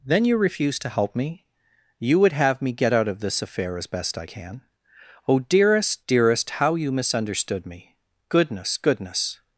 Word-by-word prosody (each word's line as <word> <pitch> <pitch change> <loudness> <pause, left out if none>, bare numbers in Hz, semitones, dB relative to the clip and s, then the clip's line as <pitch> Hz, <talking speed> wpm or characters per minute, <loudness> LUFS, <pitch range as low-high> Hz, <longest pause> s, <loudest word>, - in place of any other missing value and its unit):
"Then 170 - +3
you 240 -1 +3
refuse 155 - 0
to 140 - -7
help 105 -2 -3
me? 150 +9 -6 0.5
You 140 +10 +2
would 200 -3 +5
have 135 -2 +1
me 130 -2 -2
get 120 -1 0
out 110 -2 +3
of 100 -2 -5
this 100 -2 0
affair 90 -1 -6
as 90 - -5
best - - -4
I - - -9
can?" - - -14 0.7
"Oh, 130 0 +4
dearest, 200 +10 +3
dearest, 115 -2 +3
how 150 +3 +1
you 150 -5 -3
misunderstood 110 -7 -1
me! 90 0 -18 0.3
Goodness, 140 - +1
goodness! - - -1
130 Hz, 175 wpm, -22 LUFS, 110-160 Hz, 0.7 s, would